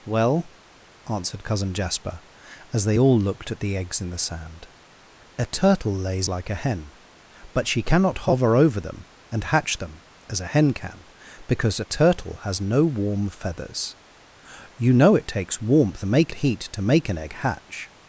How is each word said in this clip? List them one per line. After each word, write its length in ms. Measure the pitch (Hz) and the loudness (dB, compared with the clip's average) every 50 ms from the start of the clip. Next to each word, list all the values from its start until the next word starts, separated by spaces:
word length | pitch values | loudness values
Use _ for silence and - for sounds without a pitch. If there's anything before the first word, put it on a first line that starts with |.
| - | -6
"Well," 460 | 104 107 113 113 120 143 170 170 - - - _ - - - - - - - - - | -2 0 2 2 2 2 0 -2 -6 -16 -20 _ -20 -20 -20 -20 -20 -20 -18 -8 -6
answered 340 | 113 101 90 - - 95 - | -6 -4 -4 -4 -6 -6 -4
Cousin 320 | - 110 95 98 95 92 | -4 -2 -2 -2 -2 -2
Jasper, 480 | 101 95 87 - - - 95 90 - - - - - - - - - - - - | -4 -2 -2 -4 -4 -4 -10 -12 -12 -18 -20 -20 -20 -20 -20 -20 -20 -12 -6 -2
as 120 | 113 95 | 0 0
they 140 | 110 107 | 2 2
all 220 | 113 131 135 127 113 | 4 4 4 4 4
looked 320 | 98 98 90 - - - | 2 0 -4 -6 -8 -12
at 80 | 113 - | -8 -6
the 160 | - 101 98 | -6 -4 -4
eggs 240 | 95 92 90 - - | -4 -4 -2 -4 -4
in 80 | 98 | -4
the 100 | 87 87 | -4 -2
sand, 500 | 87 - - 85 82 80 80 82 82 - - - - - - - - - - - - - - - | -2 -2 -2 -2 -8 -12 -14 -16 -18 -20 -20 -20 -20 -20 -20 -20 -20 -20 -20 -20 -20 -20 -14 -6
"a 60 | - 120 | -6 -4
turtle 500 | - - - - 196 196 - - 113 98 | -2 0 4 4 4 4 4 0 -4 -2
lays 360 | 95 95 95 92 95 92 | -2 -4 -4 -2 -2 -2
like 220 | 92 92 92 - - | -2 -4 -6 -6 -6
a 60 | 104 | -8
hen, 420 | - - 143 113 85 76 73 - - - - - - - - - - - - | -2 -2 -2 -2 -2 -6 -12 -20 -20 -20 -20 -20 -20 -20 -20 -20 -20 -20 -4
but 140 | - 156 - | -4 -2 -2
she 160 | - - 120 | 0 -2 -2
cannot 420 | - - 156 175 190 185 - - - | 2 4 4 4 4 2 0 -2 0
hover 320 | 220 156 127 131 113 113 | 0 2 4 4 4 6
over 240 | 123 151 160 110 101 | 6 6 4 2 -2
them, 280 | - 80 - - - - - - - - | -8 -8 -12 -14 -18 -20 -20 -20 -14 -8
and 140 | - 110 - | -8 -6 -4
hatch 320 | - - 156 147 - - | 0 0 0 0 -2 -6
them, 300 | - 95 80 78 - - - - - - | -6 -8 -14 -14 -20 -20 -20 -20 -20 -12
as 140 | - 113 92 | -8 -6 -6
a 60 | 90 | -6
hen 260 | 85 - 147 156 143 | 0 2 4 4 4
can, 320 | - - - - - - - - - - - - - - - | 2 -2 -8 -12 -14 -16 -20 -20 -20 -20 -20 -20 -20 -18 -4
because 320 | - 123 - - 110 95 - | -4 -2 0 2 0 0 0
a 60 | 107 | -2
turtle 520 | - - - 147 170 - - - - 80 | -2 2 4 4 4 4 2 -4 -12 -12
has 260 | - - 104 95 98 | -8 -6 -4 -4 -2
no 240 | 98 98 110 139 160 | -2 0 2 2 2
warm 420 | 165 139 107 101 104 104 101 101 98 | 2 0 -2 -2 0 0 -2 -2 -4
feathers. 680 | - - - 98 82 - 71 - - - - - - - - - - - - - - - - - - - - - - | -6 -6 -8 -8 -6 -8 -12 -10 -8 -8 -8 -8 -10 -16 -20 -20 -20 -20 -20 -20 -20 -20 -20 -20 -20 -20 -20 -20 -8
You 180 | - 117 127 123 | 0 4 4 6
know 200 | 120 139 196 214 | 8 8 6 6
it 120 | 147 - | 4 0
takes 340 | - - 107 90 - - - | -4 -6 -6 -4 -4 -6 -4
warmth 420 | 107 107 135 160 135 95 85 - - | 0 2 4 4 4 2 -2 -4 -4
make 280 | 95 110 147 165 - - | 0 2 2 2 0 -2
heat 280 | - - 139 107 - | -2 -2 -2 -2 -2
to 200 | - - - 107 | -8 -10 -8 -4
make 280 | 98 104 135 165 - - | 0 2 2 2 2 -2
an 100 | 95 80 | -6 -6
egg 140 | 78 76 - | -8 -12 -12
hatch. 600 | - - 131 90 - - - - - - - - - - | -6 -4 -4 -4 -6 -12 -18 -16 -16 -16 -18 -20 -20 -20